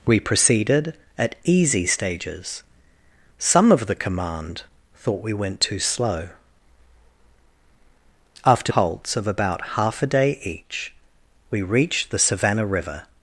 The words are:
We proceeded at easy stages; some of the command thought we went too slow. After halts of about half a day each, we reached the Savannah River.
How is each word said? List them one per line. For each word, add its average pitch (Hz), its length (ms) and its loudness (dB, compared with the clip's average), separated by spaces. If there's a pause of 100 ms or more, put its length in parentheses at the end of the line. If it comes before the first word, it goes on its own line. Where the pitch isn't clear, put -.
We 113 140 6
proceeded 127 720 2 (240)
at - 260 -2
easy 170 420 2
stages; 87 760 -6 (760)
some 214 340 6
of 120 140 4
the 101 80 -4
command 85 680 -6 (360)
thought 104 240 -4
we 113 100 -4
went 101 280 -4
too - 160 -2
slow. 95 520 -2 (2250)
After - 300 4
halts - 480 -2
of 104 100 -4
about 98 480 -4
half 113 300 0
a - 20 -2
day 135 380 0
each, - 500 -10 (560)
we 101 120 -2
reached 120 500 0
the 104 60 -2
Savannah 107 480 2
River. 87 400 -4 (160)